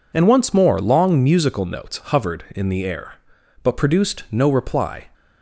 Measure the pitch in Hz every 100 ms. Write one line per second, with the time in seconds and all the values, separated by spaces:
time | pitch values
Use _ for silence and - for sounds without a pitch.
0 | _ 160 180 262 - 190 180 92 95 143
1 | 185 156 127 175 147 104 90 - - -
2 | - 143 101 82 - - 98 95 92 80
3 | - - _ _ _ _ 127 120 147 180
4 | 202 - - 107 143 135 - 139 90 -
5 | - _ _ _